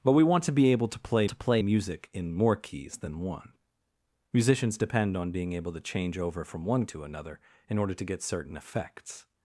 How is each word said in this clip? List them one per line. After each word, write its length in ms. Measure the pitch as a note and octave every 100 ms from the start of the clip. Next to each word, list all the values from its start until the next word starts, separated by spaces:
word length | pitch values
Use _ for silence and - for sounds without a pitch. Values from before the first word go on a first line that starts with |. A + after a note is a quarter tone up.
But 100 | C3
we 100 | C#3+
want 200 | D#3+ F3
to 60 | E3
be 200 | C#3+ C3
able 160 | B2 A2+
to 120 | -
play 280 | - A2+
to 120 | G#2 -
play 260 | - A#2
music 500 | G2+ G#2+ F#2+ E2 -
in 200 | G2 F2
more 240 | E2+ A2+ G#2+
keys 420 | - C#2+ C2+ -
than 220 | - D#2
one: 320 | F#2 - - _ _ _ _ _ _ _ _
musicians 460 | B2 A#2 C3 A#2+ G#2+
depend 380 | A2 A#2 G#2 F#2
on 140 | F2
being 220 | F2+ F2+
able 200 | F2 E2+
to 80 | E2
change 380 | - F#2+ F2+ F2+
over 260 | F2 E2
from 200 | D2+ E2+
one 220 | E2+ B2+
to 180 | G#2+ D#2
another 360 | D2 D2+ D#2 D2+ _ _ _
in 80 | G#2+
order 160 | G2
to 120 | F#2
get 160 | F#2+ F#2
certain 360 | - F2+ C#2 D2+
effects. 680 | - A2 E2 - - - _ _